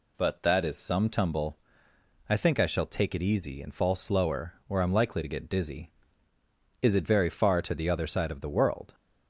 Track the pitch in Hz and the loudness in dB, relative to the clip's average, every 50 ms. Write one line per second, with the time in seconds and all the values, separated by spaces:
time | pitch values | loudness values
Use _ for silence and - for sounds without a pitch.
0 | _ _ _ - 92 80 - _ - 85 90 95 82 78 71 - - - 92 92 | _ _ _ -2 -2 -2 -2 _ 2 4 4 4 2 0 -2 -2 -2 0 0 2
1 | 107 110 - - 98 87 76 78 76 76 - _ _ _ _ _ _ _ _ _ | 0 0 2 0 0 0 0 -2 -2 -2 -6 _ _ _ _ _ _ _ _ _
2 | _ _ _ _ _ - 107 104 - 165 127 - 92 85 - 92 80 - - - | _ _ _ _ _ -2 -2 2 2 2 2 2 0 0 0 -2 -2 -2 0 -2
3 | 104 95 - 85 87 98 107 101 82 73 67 69 69 73 - - 95 92 95 - | -2 0 0 -2 0 0 0 0 -2 -6 -8 -10 -10 -12 -4 -2 0 0 0 -2
4 | - - 101 95 92 82 69 67 78 82 - - _ - 98 95 90 90 92 107 | -2 0 0 2 2 0 -2 -4 -6 -10 -14 -18 _ -4 -2 0 2 2 2 2
5 | 120 - - - 73 71 78 71 64 - 95 95 85 76 67 73 80 - _ _ | 2 2 -2 -6 -4 -4 -6 -8 -6 -2 -2 -2 -2 -2 -6 -10 -12 -14 _ _
6 | _ _ _ _ _ _ _ _ _ _ _ _ _ _ _ _ - 117 98 98 | _ _ _ _ _ _ _ _ _ _ _ _ _ _ _ _ 2 4 4 2
7 | 80 - 107 104 90 82 - - 110 101 92 87 82 - 82 73 80 85 87 80 | 2 4 2 4 4 0 0 2 2 2 2 2 0 -2 -4 -2 0 0 0 0
8 | 80 76 - 101 85 78 80 67 76 73 73 101 135 110 - - - - - _ | -2 -2 -2 -2 -2 -2 -4 -6 -8 -4 0 0 0 0 0 -4 -12 -18 -20 _
9 | _ _ _ _ _ | _ _ _ _ _